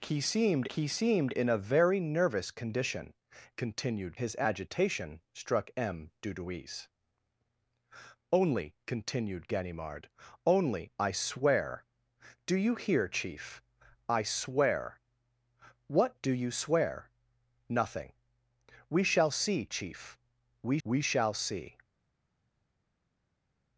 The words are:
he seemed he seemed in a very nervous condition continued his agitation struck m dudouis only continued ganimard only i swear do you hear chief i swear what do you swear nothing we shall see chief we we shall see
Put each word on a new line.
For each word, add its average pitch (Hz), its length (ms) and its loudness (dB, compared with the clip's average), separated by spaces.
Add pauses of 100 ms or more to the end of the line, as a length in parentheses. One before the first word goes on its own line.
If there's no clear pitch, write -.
he 151 160 0
seemed 170 520 2
he 151 160 0
seemed 175 440 2
in 123 180 2
a 117 100 4
very 165 420 4
nervous 151 500 0
condition 113 640 -4 (420)
continued 107 600 -4
his 117 220 -4
agitation 101 840 -2 (120)
struck - 420 -2
m 90 360 -4 (100)
dudouis 87 680 -8 (1400)
only 139 440 2 (100)
continued 107 600 -6
ganimard 82 640 -6 (360)
only 147 540 2
i 101 100 4
swear 104 760 0 (600)
do 180 100 0
you 220 200 2
hear 127 320 2
chief - 560 -8 (440)
i 117 140 2
swear 107 800 0 (880)
what 196 340 2
do 135 100 2
you 123 200 0
swear 143 580 0 (580)
nothing 110 460 -2 (720)
we 175 140 2
shall 160 300 4
see 170 340 0
chief - 540 -10 (420)
we 131 220 0
we 123 160 0
shall 117 340 2
see - 440 -6 (2000)